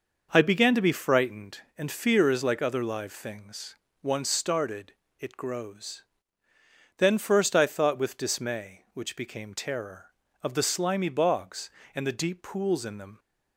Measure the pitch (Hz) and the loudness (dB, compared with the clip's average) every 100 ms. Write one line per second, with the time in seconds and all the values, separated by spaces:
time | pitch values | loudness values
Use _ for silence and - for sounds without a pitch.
0 | _ _ _ 165 160 185 240 240 190 147 | _ _ _ 6 6 4 4 6 2 2
1 | - 131 127 104 101 - _ - 151 - | 4 4 4 -6 -16 -18 _ -10 -8 -2
2 | 233 226 147 127 131 120 131 127 117 107 | 2 4 4 4 0 0 -2 -2 -4 -4
3 | 104 - 113 104 104 - - - _ _ | -8 -12 -14 -14 -16 -16 -16 -18 _ _
4 | 139 139 135 - - 165 135 104 101 _ | -4 -2 0 -2 0 0 -2 -6 -12 _
5 | _ _ 139 - 127 123 107 104 - - | _ _ -12 -8 -6 -6 -8 -12 -14 -14
6 | _ _ _ _ _ _ _ _ _ _ | _ _ _ _ _ _ _ _ _ _
7 | 190 214 - 202 196 170 147 - 147 131 | 2 2 4 4 4 4 4 2 0 2
8 | 131 - 131 - 120 117 98 95 _ - | -4 -2 -4 -2 -4 -6 -8 -20 _ -10
9 | 113 - 117 113 107 98 - 131 101 92 | -10 -10 -10 -10 -12 -10 -6 -6 -8 -14
10 | - _ _ _ 143 127 139 - 180 196 | -20 _ _ _ -4 0 0 0 0 0
11 | 180 135 175 123 92 - - _ - - | 0 2 2 2 -4 -14 -16 _ -12 -4
12 | 135 120 165 180 - 190 196 160 113 104 | -4 -2 -4 -4 -8 -4 0 0 -2 -10
13 | 98 107 _ _ _ | -14 -18 _ _ _